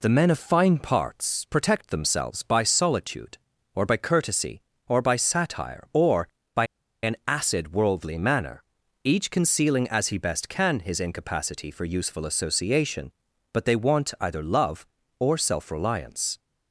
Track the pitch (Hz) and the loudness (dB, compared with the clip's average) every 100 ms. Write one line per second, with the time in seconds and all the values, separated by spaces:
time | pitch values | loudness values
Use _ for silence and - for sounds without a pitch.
0 | 110 127 175 160 - 175 185 156 - 117 | 4 6 6 2 2 4 6 4 2 0
1 | 65 - - - - 151 196 214 - 78 | 0 -6 -6 -6 -2 -2 2 0 -2 -4
2 | 76 80 62 - - 113 110 - 175 113 | -2 -2 -4 -8 0 2 2 2 2 0
3 | - 62 58 - _ _ _ - 104 113 | -2 -12 -14 -20 _ _ _ -4 0 0
4 | - 165 - - - 55 _ _ - 123 | 2 0 2 -4 -4 -10 _ _ 0 0
5 | 123 123 - 170 170 - 69 - - 151 | 2 0 0 0 -2 -6 -8 -10 -2 2
6 | 170 92 82 _ _ - 117 _ _ _ | 4 4 0 _ _ -2 -2 _ _ _
7 | 113 113 - 143 - 90 78 92 107 92 | -4 -2 -2 -2 0 -2 -2 2 2 2
8 | 80 82 104 143 71 - _ _ _ _ | -4 -2 0 0 -2 -12 _ _ _ _
9 | 135 190 - 185 170 - 151 135 123 110 | 0 0 0 0 2 2 2 2 0 -2
10 | - 98 87 82 - - 190 131 90 85 | -2 -2 -2 -4 -6 -2 0 0 -2 -4
11 | 87 - - 78 - 90 73 - 87 90 | -4 -6 -6 -4 -4 -8 -12 -8 -4 -4
12 | - - 78 - 82 - 92 143 151 - | -4 -6 -4 -4 -2 -2 0 0 0 -6
13 | 69 _ _ _ _ 113 120 117 123 151 | -12 _ _ _ _ -2 2 2 2 2
14 | 143 - 92 78 78 120 101 80 - _ | -2 -4 -4 -4 0 0 0 -4 -14 _
15 | _ _ 127 160 - 78 - 78 101 107 | _ _ 0 0 0 -2 -4 -4 -2 -4
16 | 60 - - - _ _ _ | -8 -8 -6 -6 _ _ _